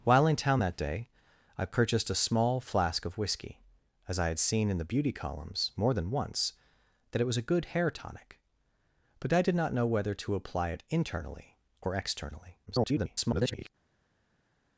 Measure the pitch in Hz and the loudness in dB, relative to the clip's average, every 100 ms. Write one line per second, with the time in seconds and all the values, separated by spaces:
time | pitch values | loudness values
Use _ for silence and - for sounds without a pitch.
0 | - 127 156 147 139 131 95 - 73 87 | 6 6 6 4 2 2 2 0 -4 -4
1 | 117 _ _ _ _ - 95 - 117 113 | -8 _ _ _ _ -6 -2 2 2 2
2 | - 95 - 113 117 127 - 101 87 - | 0 -2 2 2 2 0 0 2 2 0
3 | 85 107 101 - - - - _ _ _ | -6 -4 -4 -4 -8 -16 -20 _ _ _
4 | - 92 85 80 - 110 104 90 80 123 | -6 -2 0 2 2 2 2 0 0 0
5 | 147 - 71 71 78 - - - 113 110 | 0 -2 -6 -6 -6 -4 -2 0 0 0
6 | 85 135 98 - - - _ _ _ _ | -2 -2 -4 -4 -4 -6 _ _ _ _
7 | _ 113 123 120 117 175 - 170 170 - | _ -2 0 -2 0 0 0 0 0 -2
8 | - - - - _ _ _ _ _ _ | -14 -16 -20 -20 _ _ _ _ _ _
9 | _ _ 135 165 185 175 160 123 120 113 | _ _ 2 4 4 2 2 2 2 2
10 | 104 101 - 98 - 90 87 80 - 165 | 0 -4 -2 -2 -2 -2 -2 -4 -2 -2
11 | - 85 71 69 - _ _ _ 92 95 | 0 -4 -6 -12 -16 _ _ _ -4 -2
12 | - - 73 76 90 - - - - 123 | -4 -6 -8 -10 -16 -20 -4 0 2 0
13 | 90 - - 113 123 - - _ _ _ | 0 -2 0 2 0 -2 -12 _ _ _
14 | _ _ _ _ _ _ _ | _ _ _ _ _ _ _